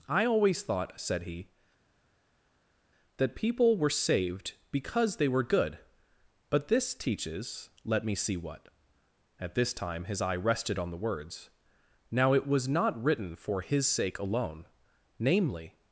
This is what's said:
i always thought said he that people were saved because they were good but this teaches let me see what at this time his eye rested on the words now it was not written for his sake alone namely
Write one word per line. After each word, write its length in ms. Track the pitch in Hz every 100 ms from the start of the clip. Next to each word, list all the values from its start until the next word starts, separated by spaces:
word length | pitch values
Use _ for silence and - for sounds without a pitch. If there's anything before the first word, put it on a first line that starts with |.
| -
i 180 | 160
always 380 | 233 220 202 175
thought 360 | - 95 - -
said 240 | - 90
he 280 | 87 85 - _ _ _ _ _ _ _ _ _ _ _ _ _ _ _ _ -
that 180 | 131
people 420 | - 220 240 233 208
were 140 | 151
saved 640 | - - 120 90 95 - - _
because 460 | 139 - 233 226 -
they 120 | 143
were 140 | 127
good 360 | 120 190 78 76 - _ _ _ _ _ _
but 180 | 147 -
this 260 | 247 -
teaches 760 | - - 110 80 85 123 - - _
let 200 | - 107
me 100 | 110
see 220 | 101 - 90
what 320 | 82 73 - _ _ _ _ _ _ _
at 160 | 90 123
this 160 | 120
time 320 | - 92 82
his 180 | 90 98
eye 140 | 95 90
rested 420 | 104 110 - 92
on 120 | 87
the 140 | 85
words 460 | 110 82 80 - - _ _ _ _ _ _
now 240 | 120 131
it 120 | 135 139
was 220 | 139 127
not 340 | 151 220 127
written 320 | 127 151 92
for 280 | 82 - 95
his 260 | - 143 131
sake 320 | - 95 -
alone 460 | 98 113 101 80 - _ _ _ _ _
namely 600 | 117 196 165 85 80 _ _